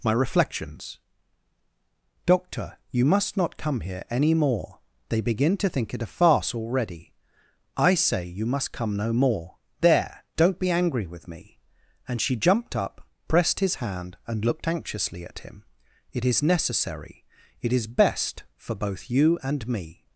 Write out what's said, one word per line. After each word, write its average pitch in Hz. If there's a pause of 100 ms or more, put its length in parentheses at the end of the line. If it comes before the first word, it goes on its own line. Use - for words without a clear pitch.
"My 113
reflections. 113 (1300)
Doctor, 175 (140)
you 120
must 180
not 185
come 135
here 90
any 147
more. 139 (300)
They 117
begin 123
to 196
think 127
it 110
a 107
farce 156
already. 113 (640)
I 160
say 95
you 92
must 131
come 107
no 110
more. 117 (240)
There, 156 (120)
don't 175
be 180
angry 165
with 85
me;" 85 (460)
and 120
she 127
jumped 185
up, - (180)
pressed -
his 190
hand, 92 (100)
and 110
looked 120
anxiously 107
at -
him. - (480)
"It 123
is 127
necessary. - (380)
It 117
is 117
best - (120)
for -
both 98
you 151
and 131
me." 92 (100)